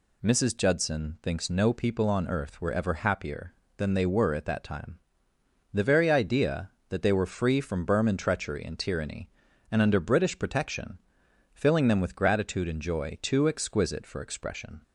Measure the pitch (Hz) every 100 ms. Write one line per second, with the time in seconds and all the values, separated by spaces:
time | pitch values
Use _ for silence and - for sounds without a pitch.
0 | _ _ 98 120 123 - 95 85 - 78
1 | 78 80 - 85 - 87 110 120 117 113
2 | 107 101 85 85 76 - 85 65 87 80
3 | 107 98 76 73 90 _ _ - 98 95
4 | 90 98 98 76 - 76 - 76 - 82
5 | _ _ _ _ _ _ _ 98 104 151
6 | 165 147 92 131 90 76 90 _ _ 92
7 | 101 95 90 - 123 135 - 95 85 104
8 | 113 95 - 90 - 73 78 82 - 85
9 | 73 78 87 _ _ _ _ 110 107 101
10 | 80 131 180 - 95 135 151 - - 92
11 | _ _ _ _ _ _ 143 165 127 101
12 | 90 - 95 107 101 98 85 78 76 80
13 | 73 - - 135 151 - - 107 85 76
14 | - - - - - - - 82 _